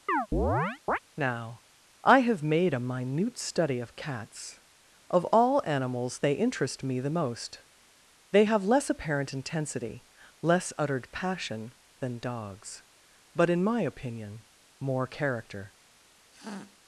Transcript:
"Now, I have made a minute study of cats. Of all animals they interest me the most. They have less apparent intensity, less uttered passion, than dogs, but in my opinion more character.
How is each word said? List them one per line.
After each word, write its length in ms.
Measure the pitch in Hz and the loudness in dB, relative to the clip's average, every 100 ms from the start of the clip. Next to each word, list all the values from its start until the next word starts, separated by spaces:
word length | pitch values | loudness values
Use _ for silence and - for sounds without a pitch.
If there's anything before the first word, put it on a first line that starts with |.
| - 906 - - - - 175 277 - 480 _ - | 0 -2 0 0 2 2 0 -4 -4 -4 _ -2
"Now, 440 | 131 117 113 117 _ _ _ _ | -2 -2 -8 -14 _ _ _ _
I 180 | - 262 | 6 6
have 220 | 240 202 | 6 0
made 300 | 151 156 180 | 2 2 2
a 60 | 127 | 2
minute 580 | 123 127 127 143 226 - | -2 -4 -2 -2 -2 -4
study 420 | - - 160 123 | -4 0 0 0
of 160 | 117 | -6
cats. 680 | - 156 123 113 - - - _ _ _ - - | -10 -8 -8 -10 -14 -16 -18 _ _ _ -20 0
Of 140 | 180 | 0
all 360 | 165 220 247 277 | 6 6 6 4
animals 540 | - 143 127 123 123 - | 2 -2 -2 -2 -4 0
they 140 | 143 | 0
interest 500 | 143 233 - 135 - | 2 0 0 -4 -2
me 180 | 135 127 | -4 -2
the 100 | 139 | -2
most. 500 | 170 139 117 - - - _ - _ _ _ _ | 0 -2 -4 -12 -16 -20 _ -20 _ _ _ _
They 140 | 196 | 6
have 240 | 214 220 190 | 6 4 4
less 220 | 269 285 | 2 2
apparent 440 | 285 156 143 135 | -4 0 -2 -2
intensity, 720 | 135 - 165 151 120 117 123 - - - _ | -6 -4 -4 -4 -6 -6 -10 -18 -20 -20 _
less 300 | 156 175 - - | 2 2 2 -4
uttered 340 | 143 135 - | -2 -2 -6
passion, 640 | - 185 185 - 110 110 - _ _ | -6 -4 -4 -6 -8 -8 -16 _ _
than 200 | 131 120 | -6 -4
dogs, 640 | 127 120 104 98 - - - _ _ _ _ | -6 -6 -8 -12 -16 -18 -20 _ _ _ _
but 140 | - 170 | 2 4
in 140 | 175 | 4
my 180 | 196 233 | 2 0
opinion 600 | 151 - 127 113 104 113 - _ - _ | -2 -4 -10 -8 -12 -14 -18 _ -20 _
more 260 | 135 131 | -4 -2
character. 680 | 127 - 143 117 - 101 98 _ _ _ _ _ _ - 214 202 202 _ | -4 -2 -2 -2 -8 -14 -14 _ _ _ _ _ _ -18 -14 -14 -14 _